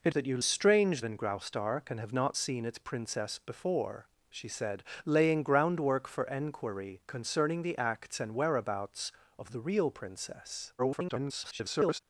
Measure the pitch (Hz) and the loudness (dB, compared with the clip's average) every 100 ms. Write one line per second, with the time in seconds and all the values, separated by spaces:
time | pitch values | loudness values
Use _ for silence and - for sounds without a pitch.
0 | 170 147 131 127 - - 202 208 196 147 | 2 2 0 0 0 4 6 6 6 2
1 | 113 107 107 101 - 120 104 135 - 113 | -2 -2 -2 -2 -4 -2 0 -2 -2 -6
2 | 110 127 139 - - 123 117 - - 123 | -2 0 2 0 -2 -2 -4 -6 -6 -6
3 | 113 120 104 - - - 180 175 101 110 | -4 -4 -4 -6 -10 -6 -2 0 -2 -6
4 | - _ _ - 110 - 110 101 - - | -14 _ _ -14 -10 -4 -4 -4 -10 -8
5 | - 151 160 156 143 139 160 175 139 135 | 2 6 6 4 6 6 6 2 2 2
6 | - - 127 135 151 - 117 98 98 95 | 0 -4 -2 -2 -4 -4 -4 -4 -6 -10
7 | - 127 113 - 151 170 170 - 120 110 | -10 -8 -2 2 2 2 -2 0 0 -2
8 | - - 113 113 160 135 104 101 101 - | -8 -6 -4 0 2 2 0 -4 -6 -8
9 | - - _ - - 123 135 208 151 - | -10 -12 _ -16 -10 -6 0 2 2 -2
10 | 95 95 - - - - - - 131 - | -10 -10 -10 -12 -12 -12 -12 0 0 0
11 | 180 - 139 - - - 107 - 143 - | -2 -2 -2 -6 -10 -8 -4 2 2 0